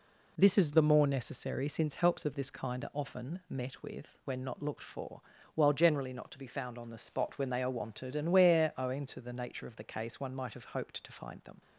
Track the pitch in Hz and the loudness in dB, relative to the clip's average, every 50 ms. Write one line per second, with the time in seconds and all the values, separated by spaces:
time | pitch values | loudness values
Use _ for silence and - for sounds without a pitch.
0 | _ _ _ _ _ _ _ - 180 202 - 214 170 147 147 156 151 151 151 151 | _ _ _ _ _ _ _ 6 6 6 8 6 4 6 6 4 6 8 6 6
1 | 147 139 139 131 - - 139 - - 135 127 123 135 147 - - 160 151 - - | 6 4 2 -2 -2 -6 -8 -6 -6 -4 -2 -2 -2 -2 0 0 0 0 0 2
2 | - 175 170 - - 151 131 139 131 - - - - 123 123 127 120 - _ 147 | 2 2 2 2 -4 -2 -2 -2 -6 -6 -6 -6 -4 -4 -4 -4 -6 -4 _ -6
3 | 139 - - 123 117 135 170 185 _ _ 139 131 123 131 - - - - - 135 | -6 -4 -6 -8 -6 -6 -8 -8 _ _ -6 -6 -4 -6 -8 -10 -10 -10 -10 -10
4 | 143 - _ _ _ - 131 127 127 135 - - 143 147 135 - - - - - | -12 -14 _ _ _ -6 -6 -4 -4 -6 -6 -4 -4 -6 -6 -6 -14 -12 -8 -8
5 | - - - - _ _ _ - - - _ 165 151 143 143 120 170 165 151 143 | -8 -8 -10 -14 _ _ _ -20 -20 -8 _ 4 4 4 6 6 4 4 4 2
6 | 135 131 127 123 - - - 131 139 123 - 143 127 123 117 120 120 117 113 110 | -4 -6 -8 -10 -10 -12 -12 -14 -14 -8 -6 -6 -6 -4 -8 -8 -10 -10 -10 -10
7 | - - _ 127 120 - - - 139 127 127 127 127 127 131 120 - 113 104 - | -12 -6 _ -2 -2 -2 0 -4 -2 0 0 0 0 -2 -2 -2 -4 -6 -6 -8
8 | 131 127 131 151 147 170 180 190 185 175 170 165 160 151 - - 131 127 131 143 | -8 -4 -4 -2 0 4 6 6 8 8 6 6 4 2 0 -2 -2 -2 -2 -4
9 | 143 - - 135 117 123 120 123 123 123 - - 131 123 117 - 113 - - 110 | -4 -6 -8 -10 -8 -8 -6 -6 -6 -6 -8 -10 -10 -10 -10 -12 -14 -8 -6 -6
10 | 113 113 - - 139 131 131 135 131 117 - 123 - - - 135 - - - - | -4 -4 -4 -6 -6 -6 -4 -4 -6 -6 -8 -12 -14 -6 -6 -6 -6 -4 -10 -14
11 | - - - - 120 58 - - _ - - - _ _ _ | -14 -14 -14 -12 -10 -10 -10 -12 _ -18 -20 -20 _ _ _